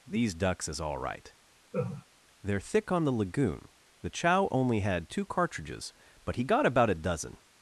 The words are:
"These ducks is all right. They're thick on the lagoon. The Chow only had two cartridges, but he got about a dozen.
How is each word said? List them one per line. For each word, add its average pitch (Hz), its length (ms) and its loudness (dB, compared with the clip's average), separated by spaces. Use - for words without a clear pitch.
"These 110 280 0
ducks 90 340 -2
is 80 140 -6
all 76 160 -4
right. 64 340 -8
They're 98 160 0
thick - 320 -2
on 175 120 2
the 139 80 4
lagoon. 104 560 0
The 90 80 -4
Chow 185 420 2
only 123 280 2
had 92 300 0
two 202 160 -4
cartridges, - 680 -4
but - 100 -2
he 123 80 -2
got 233 220 2
about 123 240 6
a 92 40 4
dozen. 80 440 -4